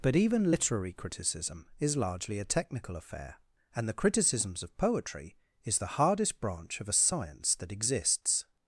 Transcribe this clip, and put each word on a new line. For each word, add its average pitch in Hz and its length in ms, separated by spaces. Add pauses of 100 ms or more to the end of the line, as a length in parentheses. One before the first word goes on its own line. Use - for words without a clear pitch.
But 131 140
even 214 360
literary 101 440
criticism - 760 (100)
is 147 180
largely 101 420
a 101 60
technical 131 500
affair, 71 460 (340)
and 113 140
the 110 40
criticisms 120 680
of - 140
poetry 160 600 (280)
is 110 140
the - 200
hardest 196 400
branch 87 400
of 104 100
a 101 40
science - 640
that 92 160
exists. - 720 (220)